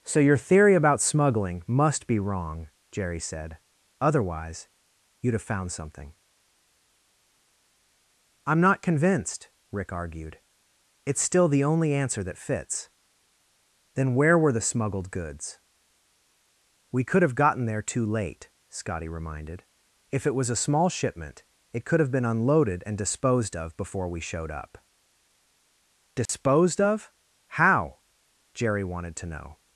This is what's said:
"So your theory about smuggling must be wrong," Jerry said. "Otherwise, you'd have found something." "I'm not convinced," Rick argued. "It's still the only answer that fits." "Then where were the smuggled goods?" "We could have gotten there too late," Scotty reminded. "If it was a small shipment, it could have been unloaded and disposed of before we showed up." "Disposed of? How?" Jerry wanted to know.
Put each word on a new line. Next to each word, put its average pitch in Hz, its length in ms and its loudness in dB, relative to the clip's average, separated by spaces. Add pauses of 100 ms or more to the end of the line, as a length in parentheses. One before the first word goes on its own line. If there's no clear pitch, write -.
"So - 160 0
your 143 180 8
theory 196 380 6
about 147 240 4
smuggling 107 680 2
must 139 400 2
be 113 120 2
wrong," 82 500 -6 (220)
Jerry 87 280 -4
said. 80 400 -10 (400)
"Otherwise, 90 680 -2 (540)
you'd 123 140 0
have - 140 -6
found 95 220 -4
something." 71 440 -14 (2250)
"I'm 156 120 2
not 185 220 4
convinced," 165 680 0 (220)
Rick 98 220 -6
argued. 80 460 -10 (680)
"It's 139 160 -2
still 180 260 2
the 139 160 4
only 156 300 2
answer 135 300 -2
that 90 140 -8
fits." - 520 -6 (1040)
"Then 135 220 0
where 156 220 6
were 156 140 4
the 113 160 0
smuggled 98 440 -4
goods?" 76 480 -8 (1300)
"We 127 120 0
could 185 180 2
have 143 220 2
gotten 127 220 2
there 107 180 -4
too 117 220 -2
late," 104 440 -4 (200)
Scotty 82 380 -8
reminded. 80 560 -10 (460)
"If 139 160 -4
it 139 100 0
was 127 140 0
a 117 140 -2
small 156 260 2
shipment, 82 540 -6 (280)
it 117 140 -6
could 165 140 2
have 139 120 2
been 127 140 0
unloaded 117 600 2
and 104 120 -4
disposed 117 580 0
of 82 220 -8
before 95 300 -6
we 87 120 -6
showed 80 320 -8
up." - 280 -12 (1400)
"Disposed 151 680 2
of? 208 320 0 (360)
How?" 143 500 2 (540)
Jerry 104 300 -2
wanted 87 340 -8
to 90 100 -10
know. 73 300 -12 (180)